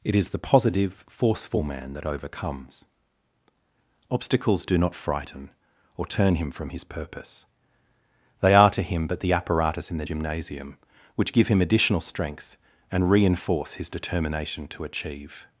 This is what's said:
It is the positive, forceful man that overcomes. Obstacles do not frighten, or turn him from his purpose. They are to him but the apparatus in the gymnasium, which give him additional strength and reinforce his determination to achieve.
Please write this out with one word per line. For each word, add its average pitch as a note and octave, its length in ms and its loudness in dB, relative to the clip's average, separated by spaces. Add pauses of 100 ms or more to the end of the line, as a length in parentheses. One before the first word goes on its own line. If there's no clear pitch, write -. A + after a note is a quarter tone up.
It G2+ 120 0
is G2 140 2
the F#2+ 100 -6
positive, G2 680 2
forceful - 540 -2
man C2+ 320 -6
that C#2+ 140 -8
overcomes. C#2+ 800 -8 (1200)
Obstacles B2 560 0
do F2+ 140 4
not F2 160 2
frighten, C#2+ 560 -6 (440)
or E2+ 120 -6
turn G2 280 2
him D#2 140 -2
from C#2+ 200 -8
his D2 140 -10
purpose. - 640 -12 (960)
They G2 160 6
are G2+ 160 10
to - 100 -2
him E2 240 -2
but F2 140 -4
the F2+ 140 2
apparatus E2 580 0
in E2 80 -4
the D#2 80 -6
gymnasium, D#2 760 -6 (380)
which - 180 -2
give A#2 160 4
him G2 140 4
additional F2+ 400 2
strength - 560 -8 (340)
and F#2 180 2
reinforce F#2 640 2
his - 140 -10
determination D#2 800 -6
to - 160 -12
achieve. D2 640 -12 (140)